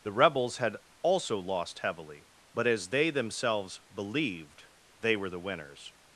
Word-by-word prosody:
The 105 - -5
Rebels 125 +1 +5
had - - -1 0.3
also 180 +1 +3
lost 95 -2 -4
heavily; 75 0 -5 0.3
but, 120 - +1
as 110 -7 +2
they 150 - +4
themselves 105 - -1
believed, 100 - -4 0.3
they 115 -1 +4
were 100 -2 -4
the 90 0 -8
winners. 85 -7 -9
105 Hz, 145 wpm, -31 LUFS, 90-120 Hz, 0.3 s, Rebels